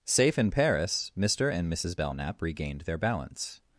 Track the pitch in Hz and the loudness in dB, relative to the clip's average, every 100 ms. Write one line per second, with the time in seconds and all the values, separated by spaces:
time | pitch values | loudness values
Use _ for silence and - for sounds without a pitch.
0 | - - 135 147 110 139 151 80 98 - | 2 4 4 6 2 4 4 2 0 -4
1 | - - 104 - 135 87 85 82 85 87 | -6 0 0 2 0 0 -2 -2 -4 -2
2 | 73 69 71 - 82 78 76 71 80 80 | -4 -2 -6 -2 -4 -2 -6 -6 -6 -2
3 | 110 104 - - - - _ | -2 -2 -6 -10 -12 -12 _